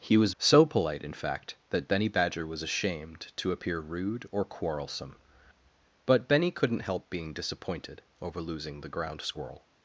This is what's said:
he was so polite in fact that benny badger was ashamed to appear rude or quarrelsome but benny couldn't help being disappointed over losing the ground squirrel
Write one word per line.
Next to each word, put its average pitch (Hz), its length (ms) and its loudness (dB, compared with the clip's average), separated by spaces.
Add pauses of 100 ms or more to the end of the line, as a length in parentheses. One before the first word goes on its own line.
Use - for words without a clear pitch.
he - 160 6
was 107 200 4
so 151 280 8
polite 80 360 0
in 73 120 -8
fact - 420 -6 (140)
that 82 180 -2
benny 104 200 2
badger 87 380 0
was 80 160 -6
ashamed 82 640 -6 (100)
to 95 140 -2
appear 85 280 -4
rude 92 520 -6
or 98 120 0
quarrelsome 73 720 -6 (880)
but 127 240 4
benny 170 240 4
couldn't 117 280 0
help 92 300 -4
being 80 240 -6
disappointed - 680 -8 (180)
over 85 200 -6
losing 78 400 -6
the 76 80 -12
ground 78 340 -6
squirrel 67 440 -10 (180)